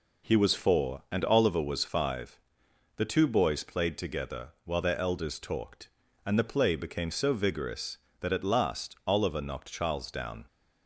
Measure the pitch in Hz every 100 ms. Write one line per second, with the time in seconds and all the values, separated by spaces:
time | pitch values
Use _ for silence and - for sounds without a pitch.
0 | _ _ - 113 98 - - 85 67 67
1 | _ 95 - 113 110 85 71 69 - 85
2 | 69 64 60 - _ _ _ _ _ -
3 | 110 160 151 110 85 76 - 92 85 76
4 | 82 73 65 64 64 _ - 87 87 -
5 | 90 87 80 - - 69 57 - - _
6 | _ _ - 104 113 139 117 78 78 -
7 | 85 - 139 117 98 78 64 55 - -
8 | _ _ 90 92 95 117 80 53 - -
9 | - 104 101 76 71 67 - - 85 73
10 | 62 67 58 55 57 _ _ _